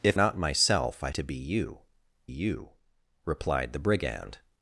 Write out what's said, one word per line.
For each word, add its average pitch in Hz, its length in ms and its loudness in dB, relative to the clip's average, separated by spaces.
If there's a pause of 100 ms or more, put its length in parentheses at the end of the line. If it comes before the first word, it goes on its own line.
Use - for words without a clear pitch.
If 98 160 6
not 101 220 4
myself 76 680 2
I 67 80 -4
to - 120 -4
be 71 140 -4
you 110 460 -4 (440)
you," 143 480 -4 (520)
replied 67 460 -2
the 69 80 -6
brigand. 58 580 -2 (240)